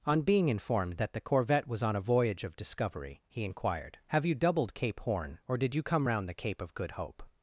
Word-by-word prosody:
On 150 +1 +4
being 195 -2 +5
informed 100 -5 -1
that 110 - -2
the 110 - -5
corvette 140 +1 +3
was 115 -2 -3
on 110 -2 +2
a 100 - 0
voyage 120 -2 +3
of - - -7
discovery, 70 0 -4
he 115 - -5
inquired, 95 - -4
"Have 155 0 +2
you 170 - +4
doubled 165 - +2
Cape 115 -5 -3
Horn 90 - -3
or 125 - 0
did 135 +1 0
you 155 - +1
come 150 -5 +2
round 105 -6 0
the 90 - -7
Cape - - -5
of - - -8
Good - - -6
Hope?" - - -9
120 Hz, 235 wpm, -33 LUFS, 100-145 Hz, -, being